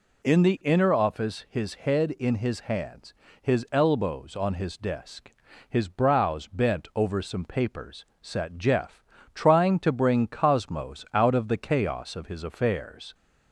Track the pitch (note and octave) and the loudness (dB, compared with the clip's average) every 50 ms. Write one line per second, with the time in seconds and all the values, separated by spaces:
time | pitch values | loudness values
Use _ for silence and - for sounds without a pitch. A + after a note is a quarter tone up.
0 | _ _ _ _ - C3 D#3 F3+ F3 F#3 G3 - - D3 D#3 F3+ F#3+ F#3+ E3 A#2 | _ _ _ _ 2 4 6 6 6 4 2 2 0 0 2 2 4 2 4 2
1 | G#2+ G#2+ - - A2+ A2 - - - _ - C3 A2 G2 - - - C#3 C#3 D3+ | 2 0 0 -2 -6 -6 -6 -8 -18 _ -6 -6 -6 -6 -8 -6 -4 -2 0 0
2 | D#3+ D#3+ - - B2+ B2 A#2+ G2+ A2+ B2 A2+ - - - A2+ G2 D2+ B1+ A#1+ - | 0 -2 -4 -4 -2 -2 -2 0 -2 -4 -4 -4 -6 -4 -4 -4 -4 -8 -12 -20
3 | _ - _ _ _ - - _ _ - B2+ A#2 A#2+ - - C3+ D#3 D#3+ D3+ B2 | _ -20 _ _ _ -20 -20 _ _ 0 0 0 0 -2 0 2 2 2 2 0
4 | G#2 F2 D2 - - E2 - G2+ F#2+ G2+ F#2 F2 G2+ F2+ - - G2+ G2+ E2 C2 | 0 -4 -4 -6 -12 -14 -6 -4 -2 -2 -2 -4 -6 -8 -8 -6 -6 -6 -6 -6
5 | - - - - _ - _ _ _ _ - - - _ - A#2+ G#2+ F2+ - - | -10 -18 -20 -20 _ -20 _ _ _ _ -20 -20 -16 _ -2 -2 -2 -2 -4 0
6 | B2+ C3+ C#3+ C3 G#2+ E2+ D#2 D2+ - - - F#2 B2 A#2+ G2+ E2 - - _ G#2+ | 2 2 4 2 2 0 -2 -6 -10 -12 -4 0 0 0 0 -2 -6 -8 _ -2
7 | A2 G2 G2 G2 F2+ - - F#2+ E2+ - - B2+ B2+ A2 _ - A#1+ - - - | -2 0 0 -4 -4 -4 -8 -8 -8 -6 -4 -4 -4 -4 _ -10 -14 -14 -18 -20
8 | - _ _ _ _ - - G#2 E2 E2 F2 F2 E2+ B2+ C3 F#2 - - - _ | -20 _ _ _ _ -8 -6 -6 -6 -6 -10 -4 0 0 0 0 -2 -6 -18 _
9 | _ _ _ - - _ _ - - D#3 D#3 E3 F3 F#3+ F#3+ F3 - E3 C3+ A#2+ | _ _ _ -20 -20 _ _ 2 6 6 6 6 6 4 2 2 0 0 0 2
10 | C3 B2+ B2 A#2+ A#2 A2 - - - D3+ C#3+ B2 G#2+ - F2 D2 C2+ C2 C2+ - | 2 2 4 2 0 0 -2 0 2 2 2 2 0 -4 -6 -6 -6 -8 -12 -16
11 | - _ - G#2+ A2+ B2 B2+ B2+ A2 G#2+ A#2 A2+ - - D3+ C3+ G#2+ E2 C2+ B1 | -16 _ 2 4 4 4 4 2 0 0 -2 -4 0 -2 0 0 0 -2 -4 -6
12 | - - - F#2 F2+ - F2+ D#2 E2 E2 - - B2 A#2 G2+ D#2+ - - - - | -10 -10 -12 -12 -10 -10 -10 -8 -8 -10 -4 0 0 0 0 -2 -6 -12 -16 -18
13 | - - - _ _ _ _ _ _ _ | -20 -20 -20 _ _ _ _ _ _ _